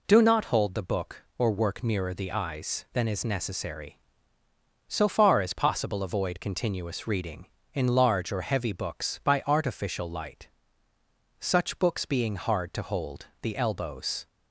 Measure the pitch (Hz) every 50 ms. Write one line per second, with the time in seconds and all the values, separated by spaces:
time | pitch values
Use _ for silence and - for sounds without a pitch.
0 | _ - 202 233 226 220 226 214 - - - 110 104 101 92 110 92 - 110 90
1 | 82 _ - - _ _ _ - 123 113 104 95 110 101 - - - 117 110 98
2 | 95 90 92 87 95 92 - 107 92 82 78 76 78 - - - - _ _ 123
3 | 113 113 107 - - 113 101 95 - - 95 - - 87 76 78 73 76 - _
4 | _ _ _ _ _ _ _ _ _ _ _ _ _ _ _ _ _ _ - -
5 | 208 208 - - 214 196 143 107 95 90 - - - 151 - - - 98 104 98
6 | 98 90 110 101 95 92 90 - - 104 92 - - 110 98 92 85 85 82 -
7 | - 113 107 92 85 85 73 - - _ _ _ _ _ _ 143 127 123 123 127
8 | 127 120 104 92 90 - 104 92 87 - 135 127 120 113 92 - 104 85 - _
9 | - - - - _ 147 143 135 - - 147 156 147 127 - - 104 92 - -
10 | 90 85 85 82 78 73 - _ - _ _ _ _ _ _ _ _ _ _ _
11 | _ _ _ _ _ _ _ _ - - - 180 - - - _ 185 175 - -
12 | - _ 143 123 117 110 104 90 - - 110 92 90 82 - - 92 - 104 90
13 | 80 73 71 - - - _ _ - 113 101 123 127 113 101 87 87 78 69 65
14 | - - - - - _ _ _ _ _